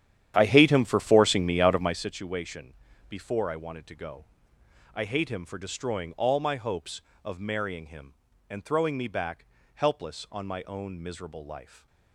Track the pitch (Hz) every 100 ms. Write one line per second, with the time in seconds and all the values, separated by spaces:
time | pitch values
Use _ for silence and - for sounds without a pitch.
0 | _ _ _ - 107 139 151 143 117 104
1 | - 110 107 101 87 87 90 90 87 85
2 | 104 - 92 90 82 82 64 - - -
3 | - 98 - 117 92 80 82 82 73 73
4 | 82 67 - _ _ _ _ _ - 107
5 | 104 139 160 104 87 95 95 - 127 104
6 | 85 - 120 143 147 139 113 90 - -
7 | _ _ 107 90 104 107 101 87 78 80
8 | 69 _ _ _ _ 101 - 156 160 139
9 | 120 98 85 85 _ _ _ - 147 147
10 | 80 - - 104 98 92 - 98 98 90
11 | 85 85 87 80 73 73 62 - _ _
12 | _